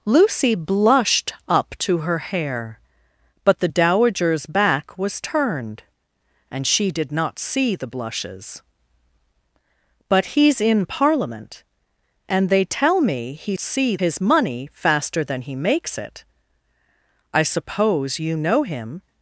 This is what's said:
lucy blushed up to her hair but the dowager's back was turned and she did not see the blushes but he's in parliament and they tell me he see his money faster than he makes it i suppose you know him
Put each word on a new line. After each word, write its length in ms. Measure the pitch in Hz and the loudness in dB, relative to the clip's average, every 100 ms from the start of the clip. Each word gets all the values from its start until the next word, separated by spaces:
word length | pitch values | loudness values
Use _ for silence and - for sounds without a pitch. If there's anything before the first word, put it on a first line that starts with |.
lucy 500 | - 269 427 - 247 | 4 6 6 4 0
blushed 760 | 202 160 196 214 262 214 - - - - | 0 0 2 6 4 4 -2 -4 -14 0
up 280 | 170 - - | 0 0 -6
to 220 | - 175 | -2 0
her 180 | 156 170 | 0 -4
hair 640 | - 185 147 123 113 113 _ _ _ _ _ _ | -4 -4 -4 -4 -6 -12 _ _ _ _ _ _
but 140 | - 185 | 2 2
the 80 | 175 | 0
dowager's 800 | 156 170 190 240 196 170 160 - | 2 2 4 2 2 0 0 -2
back 520 | 190 202 139 - - | 0 2 0 -4 -6
was 220 | 202 - | -6 -6
turned 640 | - 311 269 143 113 107 _ _ _ _ _ _ _ | -4 -2 0 -2 -6 -12 _ _ _ _ _ _ _
and 160 | 135 135 | -6 -2
she 240 | - 202 | 0 0
did 220 | 165 139 | -2 -4
not 260 | 151 156 - | -2 -4 -6
see 380 | - 269 262 190 | -6 -2 -2 -2
the 120 | 120 | -6
blushes 760 | 127 113 - 90 95 - - _ _ _ _ _ _ _ _ _ _ _ _ _ _ _ | -8 -8 -8 -10 -12 -16 -18 _ _ _ _ _ _ _ _ _ _ _ _ _ _ _
but 320 | 190 - - | 2 2 4
he's 220 | 294 269 | 4 4
in 240 | 220 214 180 | 2 2 0
parliament 760 | - 285 311 143 110 110 - _ _ _ _ _ _ _ | 2 2 2 -2 -8 -14 -20 _ _ _ _ _ _ _
and 180 | 190 190 | 0 4
they 160 | 196 | 2
tell 380 | 185 - 285 370 | 2 2 2 4
me 320 | 254 127 120 | 2 0 -6
he 240 | 151 - 190 | -8 -6 -6
see 380 | - - 262 185 | -4 -2 0 2
his 240 | 175 - | 0 0
money 480 | 190 311 196 120 135 | 2 2 2 -4 -10
faster 500 | _ 170 151 - 165 | _ 0 0 0 -6
than 180 | 139 131 | -4 -6
he 140 | 127 135 | -6 -4
makes 420 | 170 320 - - | -2 -2 -4 -10
it 280 | 107 - _ _ _ _ _ _ _ _ _ _ _ | -10 -14 _ _ _ _ _ _ _ _ _ _ _
i 120 | 156 | -2
suppose 760 | 156 170 - - 214 165 135 - | -2 -4 -8 -2 0 0 -4 -6
you 160 | 156 160 | -6 -4
know 280 | 156 247 | 0 -2
him 380 | 254 135 113 165 _ _ | -2 -8 -8 -12 _ _